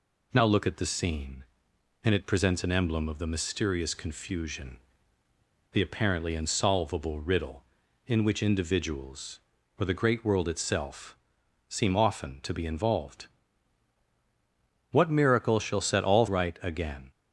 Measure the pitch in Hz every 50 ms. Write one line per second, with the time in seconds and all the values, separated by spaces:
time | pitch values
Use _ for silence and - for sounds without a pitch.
0 | _ _ _ _ _ _ - 127 117 107 104 101 - 95 80 - 92 - - -
1 | - 90 80 73 69 67 67 65 - _ _ _ _ _ _ _ _ _ _ _
2 | - 113 104 98 - - 104 90 98 95 92 - - 90 90 92 92 82 80 80
3 | 78 78 78 76 85 80 80 80 - - - - 113 101 92 85 82 76 - -
4 | - 82 76 - - - 95 85 82 78 - - 69 65 62 - _ _ _ _
5 | _ _ _ _ _ _ _ _ _ _ _ _ _ _ - 107 90 - - -
6 | 113 101 90 82 82 85 82 80 78 76 - - - 101 98 92 82 78 90 82
7 | 78 80 76 76 76 85 95 87 78 65 - - _ _ _ _ _ _ _ _
8 | _ - 120 110 107 107 101 - 107 104 104 95 90 82 95 90 78 82 76 67
9 | 67 67 67 - - - - - _ _ _ _ _ _ _ - 101 85 90 87
10 | - 113 120 113 - 107 101 92 82 85 80 - - - 104 85 71 67 - -
11 | - - - _ _ _ _ _ _ _ _ _ _ _ - - 120 95 92 101
12 | 113 107 - - - 71 67 67 - - 90 87 82 80 80 78 104 113 110 87
13 | 73 67 - - - - _ _ _ _ _ _ _ _ _ _ _ _ _ _
14 | _ _ _ _ _ _ _ _ _ _ _ _ _ _ _ _ _ _ - 139
15 | 175 165 151 147 147 135 127 117 - - 113 107 - - 101 98 - - - 98
16 | 95 95 98 110 117 104 98 90 90 87 85 - - 92 80 80 82 78 73 69
17 | 65 65 _ _ _ _